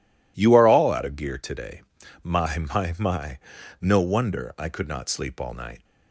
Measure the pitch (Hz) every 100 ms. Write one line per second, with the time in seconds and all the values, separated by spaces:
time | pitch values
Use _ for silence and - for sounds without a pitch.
0 | _ _ _ - 107 117 113 135 147 62
1 | 69 71 71 65 - 67 57 - _ _
2 | - - 87 87 80 80 76 104 90 85
3 | 101 87 73 67 - - - - 92 101
4 | 87 104 120 71 62 - 78 - 76 69
5 | 62 - 69 - 62 62 58 57 _ _
6 | _